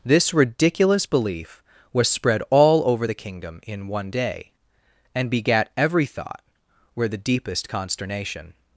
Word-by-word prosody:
This 155 +8 +4
ridiculous 165 - +3
belief 100 - -3 0.3
was 120 -2 +2
spread 115 -4 +1
all 150 +4 +6
over 120 -1 +1
the 110 -1 -3
kingdom 85 -5 -13
in 100 -2 -10
one 100 -2 -6
day, 125 +2 -5 0.6
and 125 -1 -2
begat 115 -2 +1
every 155 +3 +2
thought - - -12 0.5
where 120 -1 -2
the 110 0 -7
deepest 125 -3 -3
consternation. 100 0 -7
120 Hz, 135 wpm, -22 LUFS, 100-140 Hz, 0.6 s, all